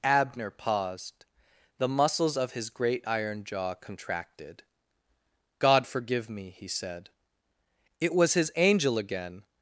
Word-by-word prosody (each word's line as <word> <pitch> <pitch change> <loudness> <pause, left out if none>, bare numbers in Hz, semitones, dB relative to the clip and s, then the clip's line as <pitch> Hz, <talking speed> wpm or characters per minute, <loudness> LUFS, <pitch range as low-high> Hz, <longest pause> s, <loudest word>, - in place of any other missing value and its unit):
Abner 135 -5 +2
paused; 95 -3 -5 0.5
the 130 - +1
muscles 150 +3 +2
of 130 -1 -2
his 115 -3 -5
great 120 +2 -2
iron 105 -2 -3
jaw 95 -3 -5
contracted. 85 -1 -10 1.0
"God 135 -1 +6
forgive 120 -3 -4
me," 100 -4 -11
he 95 +1 -17
said; 90 0 -6 0.9
"it 170 +1 0
was 175 -2 +6
His 165 -3 +2
angel 170 - +5
again! 95 -2 -6
115 Hz, 125 wpm, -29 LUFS, 100-135 Hz, 1.0 s, God